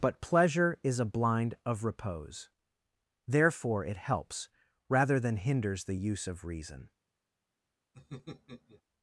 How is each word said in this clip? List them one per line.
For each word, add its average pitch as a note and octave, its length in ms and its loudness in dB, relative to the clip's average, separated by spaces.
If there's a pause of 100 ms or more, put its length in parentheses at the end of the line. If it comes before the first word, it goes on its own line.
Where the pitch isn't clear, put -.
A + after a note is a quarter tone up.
But B2+ 180 0
pleasure E3+ 640 4
is B2+ 160 2
a B2 60 2
blind A2+ 500 2 (100)
of A2+ 180 -2
repose. F2 680 -6 (760)
Therefore B2+ 580 2
it G2 120 -4
helps - 520 -4 (400)
rather C3+ 300 4
than A#2 180 0
hinders G#2 480 0
the G2 100 -4
use G2 320 -2
of F2+ 180 -8
reason. D#2 460 -10 (2000)